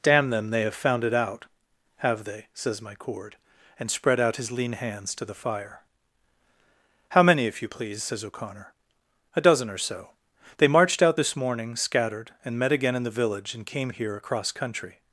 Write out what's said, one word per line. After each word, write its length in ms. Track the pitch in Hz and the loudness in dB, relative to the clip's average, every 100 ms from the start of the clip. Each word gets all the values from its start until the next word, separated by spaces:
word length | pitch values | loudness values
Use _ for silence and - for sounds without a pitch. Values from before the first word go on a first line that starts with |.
"Damn 280 | 151 147 135 | 6 6 6
them, 180 | 113 107 | -2 0
they 120 | 113 | 0
have 140 | 110 | -2
found 280 | - 139 123 | 0 0 0
it 100 | 117 | 0
out, 320 | 120 110 110 - _ _ _ _ _ | 0 -2 -6 -16 _ _ _ _ _
have 260 | 127 110 | -2 -2
they?" 240 | 104 107 - | -6 -12 -16
says 260 | - 127 107 | -8 -6 -6
my 140 | 107 | -12
cord, 420 | 101 - 98 104 - _ _ _ _ | -14 -12 -10 -12 -20 _ _ _ _
and 120 | 113 | -6
spread 280 | - 139 123 | 0 2 4
out 180 | 117 - | 2 0
his 140 | 117 | -6
lean 220 | 123 120 | -4 -4
hands 400 | 117 120 104 101 | -4 -8 -8 -8
to 120 | - | -8
the 100 | 107 | -10
fire. 480 | 101 123 107 101 - _ _ _ _ _ _ _ _ _ _ _ _ _ | -8 -6 -6 -10 -16 _ _ _ _ _ _ _ _ _ _ _ _ _
"How 120 | - | 6
many, 240 | 175 156 | 8 6
if 160 | 117 - | 2 -2
you 80 | 113 | -10
please?" 340 | - 110 104 | -8 -10 -8
says 200 | - 113 | -8 -8
O'Connor. 500 | 104 - 107 101 98 _ _ _ _ _ _ | -8 -10 -12 -14 -20 _ _ _ _ _ _
"A 60 | - | 4
dozen 280 | 170 143 113 | 4 4 0
or 80 | 95 | -6
so. 340 | - 90 104 _ _ _ - - | -8 -8 -14 _ _ _ -20 2
They 100 | 139 | 6
marched 340 | 156 180 - | 8 6 6
out 160 | 170 | 4
this 200 | 160 147 | 4 -2
morning, 400 | 143 127 117 113 | -2 -4 -4 -6
scattered, 560 | 117 - 127 113 107 117 _ | -6 0 0 0 -6 -14 _
and 140 | 127 117 | -8 -2
met 140 | 131 | 0
again 220 | 147 127 | 2 2
in 80 | 123 | 0
the 80 | 120 | -4
village 440 | 110 117 101 101 | -2 -2 -2 -8
and 120 | 117 107 | -12 -10
came 240 | 143 131 | -8 -8
here 240 | 117 110 | -6 -6
across 380 | 104 - 117 95 | -6 -4 -4 -4
country. 460 | - 127 110 90 _ _ | -6 -8 -8 -12 _ _